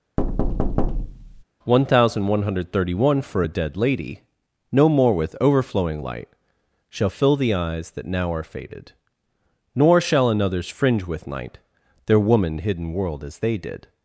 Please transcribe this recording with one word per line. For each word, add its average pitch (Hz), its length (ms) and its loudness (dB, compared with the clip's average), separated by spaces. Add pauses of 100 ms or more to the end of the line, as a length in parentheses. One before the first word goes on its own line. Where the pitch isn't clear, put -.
(1600)
One 127 220 4
thousand 117 400 2
one 104 160 2
hundred 92 300 -4
thirty 92 340 0
one 143 160 2
FOR 95 220 -2
A 82 80 0
DEAD 78 260 -4
LADY 92 460 -4 (500)
No 143 180 4
more 131 240 4
with 80 280 -2
overflowing 98 640 0
light 58 260 -10 (580)
Shall 101 220 -2
fill 139 260 2
the 131 160 -2
eyes 82 400 -4
that - 140 -12
now 90 260 -2
are 80 120 -6
faded, - 480 -14 (800)
Nor 165 260 6
shall 135 300 2
another's 95 400 0
fringe 113 380 0
with 80 200 -8
night 65 340 -10 (480)
Their 107 120 6
woman 101 380 2
hidden 82 340 -4
world 82 320 -4
as - 140 -12
they 113 180 -4
did. 78 320 -12 (160)